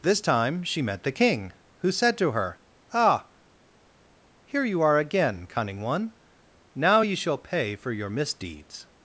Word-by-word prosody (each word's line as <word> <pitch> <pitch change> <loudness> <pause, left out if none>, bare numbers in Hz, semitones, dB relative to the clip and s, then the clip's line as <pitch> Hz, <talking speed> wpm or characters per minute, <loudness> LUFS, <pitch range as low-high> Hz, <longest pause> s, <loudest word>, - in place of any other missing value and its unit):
This 200 +5 +3
time 130 - +1
she 165 -2 -2
met 100 -6 -4
the 140 - -1
king, 175 - +2 0.3
who 185 +1 0
said 235 +4 +3
to - - +2
her, - - -3 0.3
"Ah, 235 0 +4 1.2
here 280 -1 -1
you 195 -8 -1
are 150 -1 +5
again, 150 - 0
cunning 100 0 -5
one! 215 - -3 0.6
Now 195 +10 +6
you 210 -4 +1
shall 145 - -1
pay 125 - -3
for 125 +4 -7
your 105 -2 -6
misdeeds." 100 - -6
150 Hz, 160 wpm, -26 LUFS, -, 1.2 s, Now